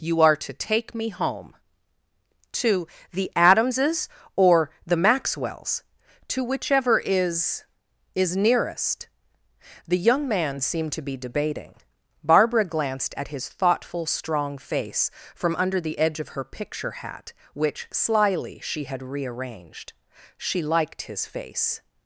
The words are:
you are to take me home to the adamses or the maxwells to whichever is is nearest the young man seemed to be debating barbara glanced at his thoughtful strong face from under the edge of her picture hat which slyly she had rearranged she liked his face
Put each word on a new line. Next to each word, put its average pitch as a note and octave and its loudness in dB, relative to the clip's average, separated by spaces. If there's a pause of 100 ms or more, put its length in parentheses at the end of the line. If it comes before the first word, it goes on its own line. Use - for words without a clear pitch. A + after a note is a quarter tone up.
you E3 0
are D#3 8
to - -10
take - -2
me A3+ -4
home A#2 -4 (960)
to F#3 0 (240)
the F3+ -2
adamses B3 4 (260)
or F3 6 (120)
the E3 0
maxwells E3+ -2 (460)
to C4 -2
whichever B3+ 2
is F3+ 0 (500)
is F3+ 0
nearest G3 0 (760)
the F3 0
young B3+ 2
man D#3+ 0
seemed D#3+ -2
to D3+ -6
be C3+ -6
debating C3 -4 (480)
barbara G#3 6
glanced D3 -4
at D3 -6
his C3+ -8
thoughtful F3 0
strong D3 -2
face - -4 (240)
from E3+ 0
under F#3 0
the D#3 -4
edge D#3 2
of D3+ -6
her C3+ -6
picture - -10
hat - -12 (200)
which D3 -4
slyly G3+ 0
she - -6
had C3 -8
rearranged B2+ -8 (420)
she - -4
liked D#3 0
his - -8
face - -6 (240)